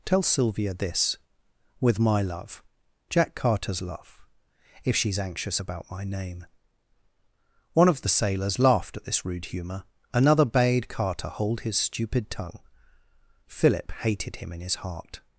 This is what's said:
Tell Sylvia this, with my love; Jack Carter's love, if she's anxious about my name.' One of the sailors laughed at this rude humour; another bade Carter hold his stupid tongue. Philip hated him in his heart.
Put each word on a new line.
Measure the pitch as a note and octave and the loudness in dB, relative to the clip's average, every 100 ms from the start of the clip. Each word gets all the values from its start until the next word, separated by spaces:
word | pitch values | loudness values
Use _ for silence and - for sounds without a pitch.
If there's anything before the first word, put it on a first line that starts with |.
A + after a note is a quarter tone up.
Tell | - F#3+ | 2 2
Sylvia | - - A#2+ G#2+ G2+ | 2 2 0 0 -4
this, | F2+ F#2+ - - - _ _ _ _ _ _ | -2 -4 -2 -2 -4 _ _ _ _ _ _
with | B2 G#2 | 2 4
my | A2+ G#2 | 4 4
love; | F#2+ E2+ F#2+ - _ _ _ _ _ | 0 -4 -12 -20 _ _ _ _ _
Jack | E3+ - | 0 0
Carter's | - B2 G#2+ - F#2 | 0 0 0 -2 -6
love, | F2+ - - - - _ _ _ _ - | -6 -10 -14 -20 -20 _ _ _ _ -6
if | - | -2
she's | - A2 G2 | 0 0 -2
anxious | F#2+ E2+ G#2 - | -6 -6 -6 -6
about | F#2+ F2 - | -6 -10 -10
my | F#2 | -8
name.' | G2 G2 F#2 F2+ E2+ _ _ _ _ _ _ _ _ _ _ _ _ | -6 -6 -6 -10 -16 _ _ _ _ _ _ _ _ _ _ _ _
One | - F3+ | 6 6
of | C#3+ | 6
the | A2 | -2
sailors | - G#2 F#2+ G2 G2 | 0 0 0 -2 4
laughed | C3 G#2 - - | 4 4 0 -12
at | |
this | - - | -6 -6
rude | F#2 F2+ - | -4 -6 -6
humour; | F#2 F2 F#2+ - _ _ | -8 -6 -10 -12 _ _
another | A#2+ C#3 D3+ C3+ | 4 6 6 6
bade | C3 B2 B2 - | 4 4 2 -2
Carter | - G2 F2+ D#2 | -2 -2 -2 -8
hold | - G#2 A#2 | -4 -2 -2
his | A2+ - | -4 -4
stupid | - - A2+ B2+ G#2+ | -4 -4 -2 -2 -2
tongue. | - F2+ - - - _ _ _ _ _ _ _ | -8 -8 -12 -20 -20 _ _ _ _ _ _ _
Philip | - D#3 F2+ - | 2 4 4 -4
hated | - A2+ G#2 - - | -2 -2 -2 -6 -8
him | F2 | -10
in | E2+ | -10
his | F2+ - | -8 -6
heart. | F#2 E2 - - _ | -6 -10 -12 -20 _